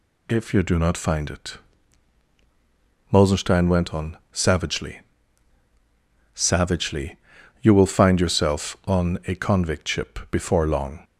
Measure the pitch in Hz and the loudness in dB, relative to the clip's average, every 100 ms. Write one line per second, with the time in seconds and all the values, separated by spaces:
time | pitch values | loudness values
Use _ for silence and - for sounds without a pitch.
0 | _ _ - 117 - 104 87 85 82 82 | _ _ -4 -4 0 -2 0 0 0 -2
1 | - 78 73 - - - _ _ _ _ | -4 -4 -6 -12 -16 -20 _ _ _ _
2 | _ _ _ _ _ _ _ _ _ _ | _ _ _ _ _ _ _ _ _ _
3 | _ 98 98 98 - 90 87 87 87 78 | _ 4 6 2 2 2 2 0 0 -6
4 | 78 82 _ - - 92 80 - 78 - | -10 -14 _ -4 0 0 -2 -8 -10 -16
5 | _ _ _ _ _ _ _ _ _ _ | _ _ _ _ _ _ _ _ _ _
6 | _ _ _ - - 87 90 87 - 78 | _ _ _ -6 -2 0 0 -2 -4 -8
7 | 67 - _ - - _ 110 101 95 - | -10 -14 _ -20 -20 _ 4 6 6 4
8 | 95 90 87 - 78 76 - - - 95 | 4 4 0 0 -2 -2 -8 -12 -4 -2
9 | 87 92 - 92 - 95 82 73 - - | -2 -4 -6 -6 -2 0 0 -6 -6 -8
10 | - - - 92 - 90 78 71 69 78 | -8 -14 -6 -6 0 0 0 -2 -4 -12
11 | - | -20